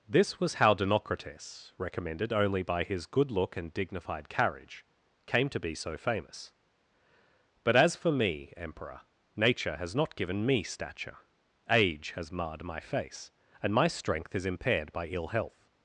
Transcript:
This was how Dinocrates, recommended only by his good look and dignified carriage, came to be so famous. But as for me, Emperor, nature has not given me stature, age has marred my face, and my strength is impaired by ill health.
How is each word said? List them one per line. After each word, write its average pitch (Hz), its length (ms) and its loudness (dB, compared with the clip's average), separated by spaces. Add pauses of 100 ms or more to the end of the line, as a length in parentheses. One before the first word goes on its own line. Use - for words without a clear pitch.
This 151 320 4
was 175 160 -2
how 110 180 8
Dinocrates, 95 1040 -2
recommended 90 560 -4
only 98 300 4
by 87 200 0
his 87 220 -4
good 135 260 2
look 95 240 0
and 85 180 -8
dignified 87 540 -6
carriage, 80 580 -2 (400)
came 127 240 2
to - 100 -6
be 82 140 -4
so 80 220 -6
famous. - 560 -6 (1120)
But 117 120 4
as 160 200 6
for - 160 0
me, 92 460 0
Emperor, 78 440 -12 (340)
nature 104 420 2
has 87 180 -6
not 151 200 -2
given 98 300 -2
me 123 180 2
stature, - 540 -10 (520)
age 92 460 2
has 85 160 -8
marred 82 320 -6
my 85 160 -8
face, - 520 -8 (320)
and 101 100 0
my 135 140 4
strength - 480 -4
is 90 100 -2
impaired 92 460 0
by 85 160 -6
ill 82 220 -6
health. 95 380 -4 (180)